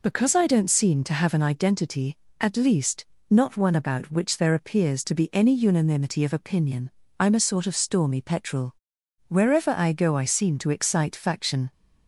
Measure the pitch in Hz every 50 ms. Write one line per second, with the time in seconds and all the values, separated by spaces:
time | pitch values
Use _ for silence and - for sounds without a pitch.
0 | - 202 - - 233 269 - 359 349 311 269 220 190 180 - - 220 190 151 139
1 | 135 - 156 143 175 170 - 151 151 147 147 - 185 190 202 - 175 - - 143
2 | 131 135 147 _ _ - - _ - 214 196 240 247 277 220 147 127 - - -
3 | - _ - _ _ _ 208 220 262 262 - 202 196 185 170 160 139 147 131 127
4 | - 147 151 170 185 - - - 175 160 160 160 _ - - 214 180 147 135 131
5 | - - 160 160 160 - - 190 214 247 269 247 233 208 180 170 156 156 151 143
6 | 143 135 - 147 147 143 160 156 _ - 196 180 156 139 131 123 127 131 _ -
7 | - _ _ _ 185 202 214 226 - - 208 185 175 196 165 - - - - 190
8 | 156 139 131 131 - - 165 - - - - 135 127 127 _ _ _ _ _ _
9 | _ _ _ _ _ _ 175 185 208 247 285 330 320 - - - 175 165 160 156
10 | 180 165 151 139 131 123 - - 208 185 151 131 - 151 147 - - - - 170
11 | 151 - - - - 185 160 - - - 143 131 127 127 _ _ _ _ _ _
12 | _